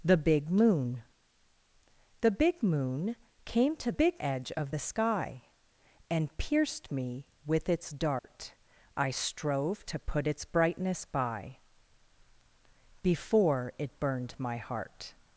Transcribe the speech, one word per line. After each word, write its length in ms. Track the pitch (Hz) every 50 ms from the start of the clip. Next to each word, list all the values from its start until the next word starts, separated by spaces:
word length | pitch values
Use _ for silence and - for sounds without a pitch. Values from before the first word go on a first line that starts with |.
| -
The 140 | 160 185
Big 320 | 165 139 160 156 151 143 156
Moon 540 | 180 202 226 233 190 147 127 120 123 120 - _ _ _ _ _ _ _ _ _ _ _ _ _ _ _ _ _ _ _ _ _ _ _
The 100 | - 226
big 320 | 196 - 302 349 349 - -
moon 520 | 190 160 143 131 131 127 143 175 214 233 _ - _ _ _ -
came 300 | - - 233 247 294 320
to 160 | - - 240
big 320 | 175 - 311 349 349 -
edge 300 | - 143 135 127 127 - -
of 160 | - 151 135
the 80 | 151 147
sky, 640 | - - - - 220 226 220 185 135 - - 123 _ _ _ _ _ _ _ _ _ _ _ _ _ _
And 260 | 170 160 156 143 _ -
pierced 520 | - - 294 302 311 - - - - -
me 360 | 143 135 127 123 123 131 143 _ _ _ _
with 220 | 147 160 160 - -
its 220 | 175 160 - -
dart; 640 | 147 131 165 151 139 123 - - _ - - - - _ _ _ _ _ - _ _
I 140 | - 139 135
strove 760 | 127 - - - - - - 147 139 139 139 165 208 - -
to 140 | - - 147
put 280 | _ - - 151 139
its 200 | 151 147 - -
brightness 580 | - - 170 165 165 - - 185 185 180 - -
by 540 | _ - 143 127 120 113 104 92 - 131 _ _ _ _ _ _ _ _ _ _ _ _ _ - _ - _ _ _ _ _ _ - - _ _ - - -
Before 720 | - 185 170 - - - - 220 202 160 139 127 123 123 - -
it 220 | 147 131 _ _
burned 340 | 151 139 131 127 127 120 - -
my 180 | 131 120 117
heart. 580 | 120 - - 127 110 95 - _ - - - - _ _ _ _